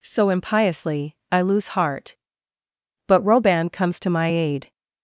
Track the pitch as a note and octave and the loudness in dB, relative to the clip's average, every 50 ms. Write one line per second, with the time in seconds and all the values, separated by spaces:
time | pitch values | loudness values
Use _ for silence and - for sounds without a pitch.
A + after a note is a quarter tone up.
0 | _ - - - G#3 G3 F#3 F#3 - - G#3+ G#3+ A3 F#3+ D#3+ - - E3 D3+ D3 | _ -4 -2 0 2 2 0 -2 -2 -2 0 0 0 0 -2 -4 -6 -4 -4 -4
1 | C#3+ D3+ _ _ _ _ F3+ F3+ F3+ F#3+ G3 G#3 G3 - - G3 E3+ D3 C#3 - | -6 -8 _ _ _ _ 0 0 2 2 0 0 -2 -2 -4 -2 -2 -2 -4 -8
2 | _ - - _ _ _ _ _ _ _ _ _ _ _ _ _ _ _ _ _ | _ -18 -20 _ _ _ _ _ _ _ _ _ _ _ _ _ _ _ _ _
3 | _ - F#3+ F3+ G3 G3+ A3 B3+ G#3 G3+ F3 E3 E3 E3+ - - F#3+ F3 F3 - | _ 2 2 4 4 4 2 4 4 2 2 2 -2 -4 -2 -2 -2 -2 -2 -2
4 | - F#3 F3 E3 E3 E3 E3+ E3 E3 D3+ C#3+ C#3 - _ _ _ _ _ _ _ | -2 -2 0 0 0 0 0 0 0 -2 -2 -4 -8 _ _ _ _ _ _ _